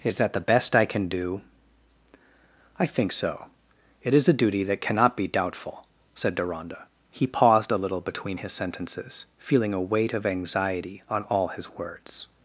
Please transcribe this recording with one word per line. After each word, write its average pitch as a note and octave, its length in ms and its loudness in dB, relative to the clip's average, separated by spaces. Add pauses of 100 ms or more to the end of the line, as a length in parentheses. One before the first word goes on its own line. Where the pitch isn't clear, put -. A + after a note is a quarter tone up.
Is A2 120 0
that G#2+ 180 2
the F#2+ 80 -2
best A2+ 360 2
I A2 100 8
can G2+ 240 -2
do?" F2+ 320 -4 (1400)
"I F#3 60 2
think G#2+ 280 0
so. - 360 -2 (560)
It B2+ 100 2
is C#3+ 160 6
a E3 40 6
duty G2+ 300 2
that F#2+ 200 -2
cannot A2+ 340 2
be G2 100 -2
doubtful," - 580 -4 (300)
said G2 200 0
Deronda. F2 520 -6 (240)
He - 160 -2
paused A2+ 460 4
a G#2 60 0
little F#2 240 -2
between F#2+ 360 -6
his G2+ 140 -8
sentences, - 760 -6 (120)
feeling A2+ 340 0
a F#2+ 80 -2
weight G#2+ 320 0
of G#2+ 140 -4
anxiety F#2 840 -2
on G#2+ 160 -4
all G2 240 0
his - 220 -10
words. - 580 -8 (160)